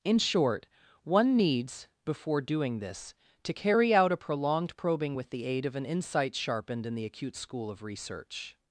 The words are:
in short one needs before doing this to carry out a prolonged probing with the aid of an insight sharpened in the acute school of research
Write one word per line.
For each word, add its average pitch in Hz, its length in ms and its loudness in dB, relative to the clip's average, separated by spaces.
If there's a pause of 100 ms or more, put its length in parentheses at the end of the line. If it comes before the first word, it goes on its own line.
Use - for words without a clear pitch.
in 220 140 4
short 139 500 2 (360)
one 226 340 4
needs 135 500 2 (180)
before 151 360 -2
doing 135 380 -2
this 98 340 -10 (300)
to 170 100 -4
carry 226 420 4
out 185 180 6
a 180 60 0
prolonged 151 600 -2
probing 151 400 0
with 127 160 -6
the 123 140 -6
aid 131 220 -2
of 131 100 -4
an 135 100 -4
insight 151 480 -2
sharpened 117 520 -4
in 117 80 -4
the 113 100 -4
acute 117 320 -8
school 113 340 -8
of 101 120 -12
research - 760 -10 (140)